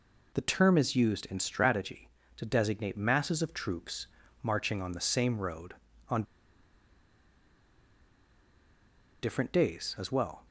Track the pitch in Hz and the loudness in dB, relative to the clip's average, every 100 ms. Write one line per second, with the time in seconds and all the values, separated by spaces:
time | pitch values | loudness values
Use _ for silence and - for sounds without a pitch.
0 | _ _ _ - - - 190 175 131 127 | _ _ _ -6 -4 4 6 6 4 4
1 | 113 98 - 95 - - 92 98 92 - | 4 2 -4 -4 -4 2 4 4 -4 -12
2 | - _ _ - 113 123 104 104 104 101 | -18 _ _ -12 0 2 2 0 -4 -2
3 | 107 139 147 160 160 - - 85 - - | 0 0 0 -2 -2 -4 -4 -4 -6 -12
4 | - - - _ 110 107 - 104 92 87 | -12 -20 -20 _ -2 -2 -2 -4 -4 -4
5 | - 127 123 110 92 80 92 - _ - | -2 0 0 0 -4 -6 -12 -18 _ -20
6 | - 117 104 _ _ _ _ _ _ _ | -4 -4 -4 _ _ _ _ _ _ _
7 | _ _ _ _ _ _ _ _ _ _ | _ _ _ _ _ _ _ _ _ _
8 | _ _ _ _ _ _ _ _ _ _ | _ _ _ _ _ _ _ _ _ _
9 | _ _ 113 - 123 175 151 - - - | _ _ -4 -2 0 2 2 0 -10 -8
10 | - 131 98 - - | -2 0 -2 -6 -18